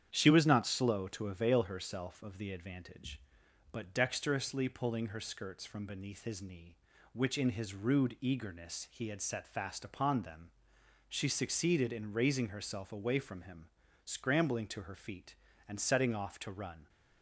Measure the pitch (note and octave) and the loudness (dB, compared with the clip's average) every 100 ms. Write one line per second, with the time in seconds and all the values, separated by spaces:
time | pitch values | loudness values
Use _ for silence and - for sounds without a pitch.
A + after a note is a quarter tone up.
0 | _ - D3+ D#3+ D#3 B2 - - B2+ G#2 | _ 6 10 10 10 6 6 2 2 2
1 | F#2 - G#2 F#2 A2+ B2+ F#2+ F#2 - G2 | -2 -4 -6 2 6 6 4 -4 -6 -6
2 | F2+ - G#2+ F#2 G2+ F#2 F2+ F2+ - - | -8 -10 -14 -8 -8 -8 -10 -12 -14 -14
3 | - - - - _ _ - A2+ F#2 B2 | -12 -12 -16 -20 _ _ -12 -10 -4 2
4 | B2+ - D3+ C#3 - C3+ C3 - B2 A2+ | 2 2 0 0 0 -2 -2 0 -2 0
5 | A2+ G#2+ - - G2 F2+ - G#2+ G2+ G2 | -4 -6 -8 -8 -10 -10 -12 -10 -8 -8
6 | G2 G#2 A#2 G2 G2 F2 E2+ E2 _ _ | -10 -8 -8 -8 -10 -12 -18 -20 _ _
7 | - A2+ C3 D3 B2+ G#2+ G#2+ G2 A2 C#3 | -16 -2 0 2 0 0 -6 -2 2 4
8 | B2+ - B2 C3+ A2 E2+ E2+ - - - | 4 0 -2 0 -4 -10 -10 -10 -12 -8
9 | A2 G2+ - G2+ - - G2 - G#2+ - | -6 -4 -6 -6 -6 -6 -6 -8 -12 0
10 | C#3 C3+ F2 D#2+ E2+ _ _ _ _ _ | 2 2 0 -12 -18 _ _ _ _ _
11 | _ - C#3+ - B2 - E3 E3+ A#2+ A#2 | _ -2 -2 0 -2 0 2 2 2 -2
12 | G#2+ G#2+ C3+ C3 A2+ G2+ - G2+ F#2+ G#2+ | -4 2 2 2 -2 -4 -8 -8 -8 -4
13 | G#2+ C3+ - F#2+ E2+ E2 D#2+ _ _ _ | 0 0 -2 -12 -12 -16 -18 _ _ _
14 | - - C3 D3+ D#3+ A#2+ G#2 - G2 F#2+ | -10 -4 2 4 4 0 -2 -8 -10 -12
15 | - F#2 - - _ _ - G#2 - C3 | -10 -10 -12 -20 _ _ -10 -6 2 4
16 | B2+ G#2+ G2+ - - F#2+ F#2+ D#2+ D#2 _ | 4 0 -4 -8 -10 -8 -10 -10 -20 _
17 | _ _ | _ _